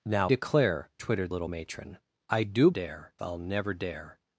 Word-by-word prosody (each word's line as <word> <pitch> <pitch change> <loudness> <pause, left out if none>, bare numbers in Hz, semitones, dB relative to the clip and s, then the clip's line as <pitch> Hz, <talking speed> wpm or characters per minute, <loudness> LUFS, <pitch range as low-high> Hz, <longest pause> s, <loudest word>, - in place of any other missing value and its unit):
"Now 105 -2 +1
declare!" 130 +2 +3
twittered 90 -2 -2
little 90 -1 -5
matron. 85 -2 -10 0.3
"I 110 0 +3
do 115 - +6
dare 80 - -7
I'll 90 -1 -6
never 100 +3 -3
dare." 85 -5 -8
95 Hz, 150 wpm, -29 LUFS, 85-110 Hz, 0.3 s, do